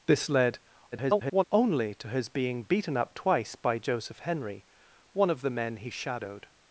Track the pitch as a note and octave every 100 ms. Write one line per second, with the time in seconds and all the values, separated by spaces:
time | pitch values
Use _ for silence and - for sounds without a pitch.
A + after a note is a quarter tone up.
0 | - D3 - C#3 B2 A#2 _ - _ B2
1 | C3+ G#3 C#3 F#3 F3+ G#3 A#3+ D3 A2 G#2
2 | A2 B2+ A#2 C#3 B2+ B2 A2 G3+ F#3 C3
3 | A#2 - F#3+ D#3 G#2+ - B2 A#2 A#2+ A#2+
4 | - - E3+ E3 A2 G2 _ _ _ _
5 | _ F#3+ G3 D3 C3+ A#2+ A#2 A2+ A2+ -
6 | C#3 A#2+ G2+ G2+ - _ _